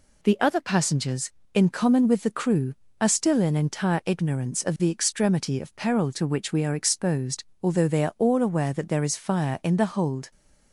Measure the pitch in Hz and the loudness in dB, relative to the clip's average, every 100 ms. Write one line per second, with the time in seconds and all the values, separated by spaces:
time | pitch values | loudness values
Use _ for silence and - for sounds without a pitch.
0 | _ _ 208 208 277 339 - 190 - 143 | _ _ 0 2 2 0 0 0 2 -2
1 | 135 131 - - - 202 185 - 240 254 | -2 -6 -8 -14 -4 2 2 4 2 4
2 | 240 233 220 - 254 185 131 - - _ | 4 2 0 -4 0 0 0 -6 -20 _
3 | 220 - 330 285 165 151 151 - 196 175 | 0 2 2 2 2 2 0 -2 -2 0
4 | - 185 160 135 123 - - 160 175 165 | -2 -2 -2 -2 -4 -4 -4 0 -2 0
5 | - - 208 175 - 135 - - 220 240 | -4 0 0 2 0 -6 -6 -6 -2 0
6 | 151 - 151 147 - 156 151 147 - - | -2 -2 -2 -2 -2 -2 -2 -2 -2 -2
7 | 185 143 127 - - - 180 175 165 151 | -2 -2 -4 -8 -12 -4 -2 2 2 2
8 | 151 - 226 254 233 165 143 139 165 151 | 0 0 0 2 0 0 -2 -4 -2 -2
9 | 147 - - 185 147 135 170 180 214 202 | -2 -4 -2 0 0 -2 0 0 0 0
10 | 156 131 131 _ _ _ _ | -2 -4 -10 _ _ _ _